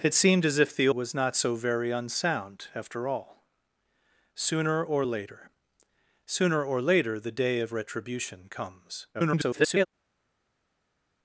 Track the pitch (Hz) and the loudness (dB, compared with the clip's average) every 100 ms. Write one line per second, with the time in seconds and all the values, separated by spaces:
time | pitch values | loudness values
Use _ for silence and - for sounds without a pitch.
0 | 156 - 190 185 160 143 139 - 131 123 | 2 4 6 6 2 2 2 4 2 2
1 | 123 139 131 - 127 117 120 117 120 120 | -2 -2 -2 0 -2 0 0 0 0 -4
2 | 120 - 175 139 98 98 - 117 107 120 | -4 -2 -2 -2 -6 -14 -12 -10 -8 -6
3 | 131 127 - - _ _ _ _ _ _ | -4 -4 -8 -20 _ _ _ _ _ _
4 | _ _ _ - - 160 156 160 160 143 | _ _ _ -8 -4 0 0 0 0 0
5 | 131 113 98 - - _ _ _ _ _ | 0 -2 -6 -16 -20 _ _ _ _ _
6 | _ _ - - 180 156 139 131 135 185 | _ _ -10 0 2 2 2 0 4 4
7 | 117 107 113 110 127 123 113 113 107 117 | 2 -4 -6 -2 0 0 0 -4 -4 -8
8 | 110 123 - 95 95 - 113 92 _ - | -6 -8 -8 -14 -14 -10 -10 -12 _ -16
9 | - - 165 151 131 - 151 190 190 _ | -12 -2 0 2 0 2 2 4 0 _
10 | _ _ _ _ _ _ _ _ _ _ | _ _ _ _ _ _ _ _ _ _
11 | _ _ | _ _